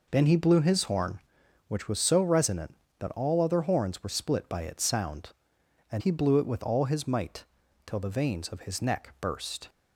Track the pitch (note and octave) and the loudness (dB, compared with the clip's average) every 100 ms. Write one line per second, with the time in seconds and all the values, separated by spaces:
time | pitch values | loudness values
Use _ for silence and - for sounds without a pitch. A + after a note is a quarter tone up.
0 | _ C3+ D3 E3 E3 E3+ D3+ F#3+ - G2 | _ 4 6 6 6 6 6 2 0 0
1 | F2+ G2+ _ _ _ _ _ G#2 - G#2 | 0 -4 _ _ _ _ _ -6 -4 -2
2 | - E3+ F3+ D#3+ D3 F2+ D#2+ - _ _ | 2 2 4 2 2 -4 -8 -14 _ _
3 | G2 - C#3 E3+ E3 F3 D#3 F3 G2 - | -8 -4 0 2 2 0 2 0 0 -4
4 | G2+ - - C#3 - F2+ D#2+ - - A#2 | -6 -6 -2 -2 -2 -6 -6 -4 -2 -2
5 | E2+ D2 - _ _ _ _ _ _ A2 | -4 -8 -14 _ _ _ _ _ _ -2
6 | F#3+ D#3+ C#3+ C#3 - A2 A#2+ A#2+ C3+ D3+ | -2 2 4 4 2 -4 -2 0 0 -2
7 | C3 B2 F2+ - - _ _ _ - G#2+ | -2 -4 -4 -10 -20 _ _ _ -8 -6
8 | G2 G#2 C#3+ F2 E2+ - - F2+ B2 A2 | -4 -2 -2 -4 -8 -10 -10 -4 -2 -4
9 | - _ F#2+ D2 - - - _ _ | -6 _ -6 -6 -8 -12 -14 _ _